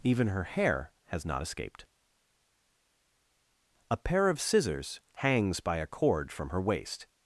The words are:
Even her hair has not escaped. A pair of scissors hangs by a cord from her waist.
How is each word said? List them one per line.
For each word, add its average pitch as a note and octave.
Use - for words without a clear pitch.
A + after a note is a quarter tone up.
Even B2
her F#2+
hair F2+
has E2+
not C#2
escaped. -
A A#2
pair F#3+
of D#3
scissors -
hangs A2
by E2+
a D#2+
cord D#2+
from -
her F#2
waist. -